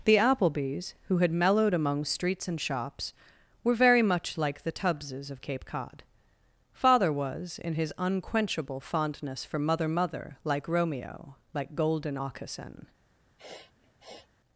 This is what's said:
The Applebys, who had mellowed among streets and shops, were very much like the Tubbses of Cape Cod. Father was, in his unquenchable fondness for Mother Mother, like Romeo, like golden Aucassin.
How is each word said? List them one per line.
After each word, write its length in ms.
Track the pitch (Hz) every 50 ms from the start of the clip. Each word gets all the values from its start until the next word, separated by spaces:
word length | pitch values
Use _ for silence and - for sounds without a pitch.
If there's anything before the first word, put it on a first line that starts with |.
| -
The 120 | 220 214
Applebys, 800 | 202 214 254 269 - 202 160 143 151 139 135 139 170 180 - - _ - -
who 100 | 185 170
had 120 | 180 170
mellowed 440 | 160 170 175 185 202 214 220 208 185
among 300 | 165 151 143 143 147 151
streets 420 | - - - 175 180 185 - -
and 120 | - 170 156
shops, 540 | - - 143 127 120 143 _ - - - - _ - - - _ _ _ _ _ _
were 120 | 233 240
very 260 | 214 254 247 247 240
much 340 | 226 202 185 170 - - -
like 280 | 165 156 143 143 - -
the 80 | 165
Tubbses 580 | - - - 185 165 147 143 143 131 135 139 139
of 120 | 139 131
Cape 220 | - - 135 131 -
Cod. 380 | - - 139 123 135 - - - _ _ _ _ _ _ _ _ _ _ _ _ _ _
Father 400 | - - 254 254 240 208 160 147
was, 460 | 143 143 135 135 156 175 175 - - -
in 120 | 170 156
his 180 | 156 160 151 - -
unquenchable 800 | 180 185 196 190 - - - 220 214 - - - 143 131 131 135
fondness 680 | - - - 160 156 151 147 - 147 139 131 - -
for 140 | - - 151
Mother 280 | 147 156 165 160 160
Mother, 500 | 156 160 170 180 165 - 123 - - - - -
like 240 | 151 143 147 -
Romeo, 680 | - 165 170 175 165 147 123 - - - - - - 135 _ _ _ -
like 220 | 143 139 - 160
golden 420 | 156 156 156 160 156 143 151 139
Aucassin. 720 | 139 135 135 - - - - - - 127 - - - - _ _ _ _ _ _ _ _ _ _ _ - - - - - _ _ _ _ _ _ _ - - - - - _ _ _ _ _ _